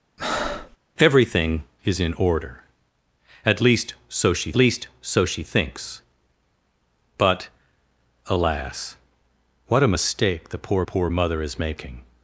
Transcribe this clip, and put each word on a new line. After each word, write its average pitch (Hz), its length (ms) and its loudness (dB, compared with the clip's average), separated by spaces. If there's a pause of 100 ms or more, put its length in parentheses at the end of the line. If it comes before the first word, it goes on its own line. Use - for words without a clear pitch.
(1000)
Everything 101 640 4 (220)
is 90 160 0
in 85 140 0
order, - 480 -2 (840)
at 107 160 2
least 120 320 2 (160)
so - 240 2
she - 220 -4
least 123 300 2 (160)
so - 240 0
she 87 180 -6
thinks; - 600 -6 (1160)
but, 92 300 0 (800)
alas, 78 720 -4 (720)
what 131 160 2
a 107 100 4
mistake 90 580 -2
the - 80 -10
poor 95 260 -2
poor 90 280 -2
mother 85 320 0
is 78 200 -8
making! 73 420 -8 (220)